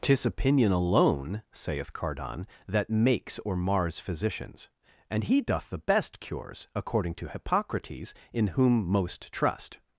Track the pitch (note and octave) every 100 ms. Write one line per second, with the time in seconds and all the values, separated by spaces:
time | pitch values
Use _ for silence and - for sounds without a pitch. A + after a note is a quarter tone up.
0 | - C3+ A#2 - C3 C#3+ G#2+ F2+ F2 G#2+
1 | E3+ D2 C#2 G#2+ _ - - C#2+ C#2 -
2 | E2 C#2+ B1+ B1+ F#2+ - - G#2 G2+ A2
3 | A#2+ G#2+ - - G#2 F2+ F#2 G2 F2 -
4 | - E2 G#2+ - - - - _ _ _
5 | _ A2 - C#4 - E2 - E2+ - G3+
6 | - - - C#2+ G1+ - - G#2 - A2+
7 | F2 E2 - - - F#3+ - G2+ - C2
8 | E2 - - A#2+ G#2 E2 B2+ A#2+ F2 G2
9 | F2 - - - C#3+ - - - _